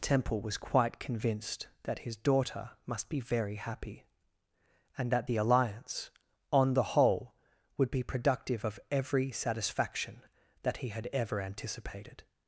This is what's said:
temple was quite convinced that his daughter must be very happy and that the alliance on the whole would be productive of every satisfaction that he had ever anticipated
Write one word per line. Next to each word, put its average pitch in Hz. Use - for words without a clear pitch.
temple 131
was 107
quite -
convinced 110
that 120
his 117
daughter 131
must 117
be 147
very 113
happy 110
and 123
that 123
the 117
alliance 113
on 135
the 123
whole 120
would 131
be 127
productive 127
of 107
every 135
satisfaction -
that 123
he 123
had 104
ever 113
anticipated -